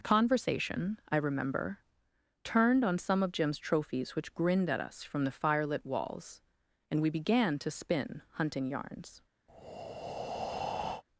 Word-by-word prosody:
Conversation, 220 -2 +3
I 155 - +3
remember, 145 +5 -1 0.6
turned 240 +3 +6
on 180 -6 +3
some 190 +1 +2
of 190 -2 +1
Jim's 150 -4 0
trophies 150 -6 -1
which 155 0 -5
grinned 180 +2 +3
at 140 - +1
us - - -9
from 145 -2 -2
the 135 - 0
firelit 150 +1 +1
walls, - - -5 0.5
and 155 0 +1
we 155 - +3
began 165 0 +3
to 155 - -3
spin 150 -1 -3
hunting 150 -5 -2
yarns. 135 +1 -8
155 Hz, 130 wpm, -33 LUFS, 150-195 Hz, 0.6 s, turned